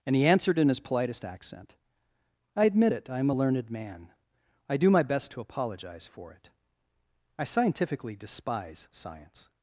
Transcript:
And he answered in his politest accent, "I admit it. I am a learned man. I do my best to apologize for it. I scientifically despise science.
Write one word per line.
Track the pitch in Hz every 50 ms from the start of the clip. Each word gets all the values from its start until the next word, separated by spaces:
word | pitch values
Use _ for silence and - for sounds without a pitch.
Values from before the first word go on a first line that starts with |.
| _
And | 139 135
he | 131 139
answered | 156 180 196 - 196 170
in | 165 156 139
his | 131 -
politest | - - 131 123 127 120 117 - -
accent, | 92 90 - - - - 90 98 _ _ _ _ _ _ _ _ _ _ _ _ _ _ _ _ _ _
"I | 208 214
admit | 214 196 214 226 220
it. | 131 107 - -
I | 127 127
am | 135 139
a |
learned | 139 127 135 135 131 127 117 110
man. | 113 113 110 104 92 85 85 85 _ _ _ _ _ _ _ _ _ _ _ -
I | 143
do | 139 170 190
my | 196 175
best | 147 127 139 139 - -
to | - 127
apologize | 110 - - 143 131 117 101 85 92 90 85 82 -
for | - _ - 90 82
it. | - _ _ _ _ _ _ _ _ _ _ _ _ _ _ _ _ _ _ _ _ -
I | 143
scientifically | - - 233 247 208 - - 180 - 151 - - 117 107
despise | 98 - - - - _ 131 117 107 92 82 80 - - _
science. | _ - - 87 80 78 76 80 _ - - _ _ _